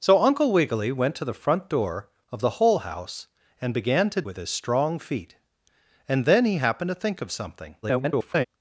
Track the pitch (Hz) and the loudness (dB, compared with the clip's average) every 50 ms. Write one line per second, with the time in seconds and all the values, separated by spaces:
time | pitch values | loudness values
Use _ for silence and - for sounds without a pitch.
0 | - - 196 175 185 262 285 285 302 262 196 180 156 120 117 110 104 117 139 131 | 6 6 6 6 6 4 4 4 2 4 4 2 2 2 0 -2 -2 -2 0 0
1 | 127 139 131 - 156 127 113 - - 143 160 190 180 - 165 131 107 90 82 98 | 0 0 0 -4 -6 -6 -6 -2 0 0 0 0 0 -2 0 0 0 0 -4 -8
2 | - _ _ _ _ _ - 107 120 120 - - 226 233 214 160 - 87 78 85 | -10 _ _ _ _ _ -6 -2 -2 -2 2 4 4 4 4 2 -2 -6 -8 -8
3 | 90 - - - - _ _ _ _ _ _ _ 127 123 113 123 98 120 131 160 | -10 -10 -14 -16 -16 _ _ _ _ _ _ _ -6 -2 -2 0 0 2 2 2
4 | 202 208 - 196 - 98 87 95 87 - - - - - 120 131 147 156 170 147 | 2 0 -2 -4 -6 -6 -10 -8 -8 -8 -8 -8 -2 0 0 0 0 0 -4 -6
5 | - - 143 110 85 _ - _ _ _ _ _ _ _ _ _ _ _ _ _ | -8 -8 -8 -8 -8 _ -20 _ _ _ _ _ _ _ _ _ _ _ _ _
6 | _ - 135 135 120 135 185 240 247 220 196 156 131 117 113 - 175 180 180 - | _ -2 -2 0 4 4 4 4 4 2 0 2 0 0 0 0 -4 -6 -4 -4
7 | - 214 196 - 135 95 - - 104 87 - - 82 76 78 _ - 107 127 127 | -4 -4 -4 -4 -8 -10 -8 -8 -8 -10 -10 -14 -16 -16 -14 _ -2 -2 -2 0
8 | 131 151 - 123 - - - 165 127 _ _ _ | 0 0 -2 -2 -4 0 -2 -2 -2 _ _ _